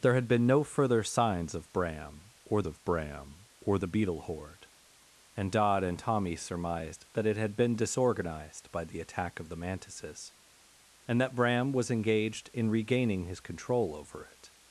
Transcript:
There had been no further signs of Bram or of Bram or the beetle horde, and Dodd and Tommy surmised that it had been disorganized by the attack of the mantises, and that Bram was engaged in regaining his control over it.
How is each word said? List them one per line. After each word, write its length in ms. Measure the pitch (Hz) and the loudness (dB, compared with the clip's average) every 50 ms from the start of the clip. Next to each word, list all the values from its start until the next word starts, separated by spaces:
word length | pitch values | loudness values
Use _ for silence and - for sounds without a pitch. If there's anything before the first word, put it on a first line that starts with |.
There 140 | - 127 120 | 6 6 4
had 120 | 131 123 | 4 4
been 200 | 113 123 117 120 | 4 4 6 6
no 160 | 123 131 147 147 | 6 6 6 4
further 400 | - - - 139 123 120 113 101 | 2 2 2 4 4 4 4 2
signs 500 | - - - 117 113 98 87 85 78 - | 2 2 2 2 2 2 0 -2 -4 -6
of 180 | 82 78 - | -10 -10 -4
Bram 640 | - 95 90 82 78 76 76 73 71 76 87 107 - - - | -2 -2 -2 -2 -4 -8 -12 -14 -16 -18 -20 -20 -20 -20 -4
or 200 | - 110 104 92 | 0 0 0 0
of 180 | 82 76 - _ | -2 -6 -6 _
Bram 640 | - 87 82 78 73 73 71 71 69 71 82 - - - - | 0 0 0 0 -4 -8 -10 -12 -16 -18 -20 -20 -20 -20 -6
or 220 | - 107 101 95 | 0 0 2 2
the 80 | 95 | 2
beetle 340 | 87 85 107 107 92 85 78 | 0 0 0 0 0 -2 -4
horde, 460 | - - 82 76 76 78 80 - - - - - - - - _ _ _ - - - - - | -6 -8 -8 -8 -10 -16 -18 -20 -20 -20 -20 -20 -20 -20 -20 _ _ _ -20 -20 -20 -12 -6
and 160 | - 98 95 | -4 -4 0
Dodd 320 | 92 110 107 104 98 98 92 | 2 4 4 4 4 2 2
and 140 | 90 87 | 0 -2
Tommy 380 | - - 120 113 104 98 87 85 | -2 -2 0 0 0 0 -2 -4
surmised 720 | 78 - - 90 87 87 85 85 82 80 80 82 - - - - | -6 -6 -8 -6 -4 -4 -4 -4 -4 -6 -8 -10 -14 -18 -6 -4
that 120 | 117 107 | 0 0
it 120 | 110 104 | 2 2
had 200 | 107 110 107 104 | 2 -2 -2 2
been 180 | 117 120 120 117 | 2 2 2 4
disorganized 960 | 107 113 - - 131 127 123 107 - 92 85 78 78 76 78 - - - - | 0 0 0 2 2 2 2 2 0 -2 -4 -6 -8 -10 -14 -16 -18 -18 -8
by 140 | - 85 85 | -8 -8 -6
the 140 | 80 80 82 | -6 -8 -10
attack 400 | 80 - - - 90 85 - - | -10 -6 -4 -4 -4 -4 -6 -10
of 100 | 85 80 | -12 -10
the 80 | 85 | -10
mantises, 760 | 82 85 90 95 90 - - - - - 78 76 - - - - - - - - - - - - - - - - - - | -8 -6 -6 -6 -6 -8 -14 -16 -14 -14 -14 -14 -14 -16 -18 -18 -20 -20 -20 -20 -20 -20 -20 -20 -20 -20 -20 -20 -16 -6
and 120 | - 117 120 | -2 0 0
that 140 | 131 131 135 | 0 0 2
Bram 380 | 120 120 120 120 120 127 139 | 2 2 4 4 2 2 2
was 180 | 135 127 117 - | 0 0 0 0
engaged 640 | 123 113 104 110 110 107 107 110 107 - - - - | 0 0 2 2 2 4 2 0 -4 -8 -14 -10 -4
in 160 | 123 113 110 | -2 0 2
regaining 560 | 110 113 110 110 127 127 127 113 101 92 87 | 2 0 2 2 2 2 2 2 0 0 -2
his 140 | 87 90 - | -6 -8 -10
control 560 | - - 85 82 - - 127 123 110 85 76 | -10 -12 -12 -10 -4 -2 0 0 0 -2 -4
over 300 | 76 71 - - 76 76 | -8 -12 -14 -14 -16 -16
it. 260 | - - - - - _ - - - | -16 -20 -20 -20 -20 _ -20 -20 -20